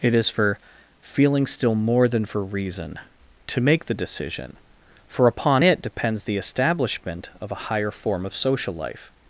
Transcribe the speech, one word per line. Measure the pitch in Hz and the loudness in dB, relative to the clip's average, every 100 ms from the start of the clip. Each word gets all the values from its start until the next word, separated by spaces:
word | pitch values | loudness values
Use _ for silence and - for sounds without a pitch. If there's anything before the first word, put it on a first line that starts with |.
It | 120 | 4
is | 117 110 | 2 2
for | - 104 101 - - _ _ | 2 0 0 -10 -20 _ _
Feeling | - - 143 143 135 | -6 2 4 4 0
still | - 120 | 2 2
more | 110 110 120 123 | 2 2 4 4
than | 117 | 2
for | 107 107 | -2 -4
Reason | 98 101 95 90 80 - - _ - _ - | -4 -4 -4 -6 -8 -12 -18 _ -20 _ -6
to | - | 0
make | 127 160 - | 2 2 0
the | |
decision; | 104 90 - 71 - 64 - _ _ _ - _ | -4 -4 -4 -6 -8 -12 -16 _ _ _ -20 _
for | - 123 | 4 4
upon | - 151 135 | 4 2 4
it | 180 - | 4 2
depends | - - 113 107 | -2 -4 -2 -2
the | - 101 | -2 -2
establishment | - - 135 170 123 - - 85 - - | -2 0 0 0 -2 -4 -8 -8 -12 -12
of | 107 | -10
a | 113 - | -8 -4
higher | 107 104 | -2 -2
form | - 113 92 95 | -4 -4 -2 -4
of | - | -2
social | 131 135 - | 0 0 -2
life. | 82 65 - - _ | -6 -8 -10 -20 _